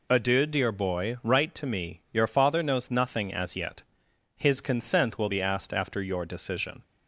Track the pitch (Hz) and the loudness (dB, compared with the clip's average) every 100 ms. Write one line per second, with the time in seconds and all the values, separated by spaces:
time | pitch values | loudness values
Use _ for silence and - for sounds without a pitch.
0 | _ 127 120 127 151 151 123 101 95 87 | _ 2 4 2 2 2 0 0 0 0
1 | 101 120 117 131 156 - 135 101 85 - | -2 -4 2 2 2 -4 -4 -2 -4 -10
2 | _ 110 113 - 139 165 156 131 - 123 | _ 0 2 4 4 2 0 -2 0 -2
3 | 127 113 98 90 90 90 85 - _ _ | 0 -2 -4 -4 -4 -4 -6 -8 _ _
4 | _ _ _ _ 147 135 - 120 - 185 | _ _ _ _ 0 2 -2 -2 0 0
5 | 123 101 104 98 95 98 - 98 95 101 | 0 -2 -2 0 0 -2 -2 -4 -2 -4
6 | 95 90 85 - - 90 - - _ _ | -2 -4 -4 -8 -6 -6 -6 -10 _ _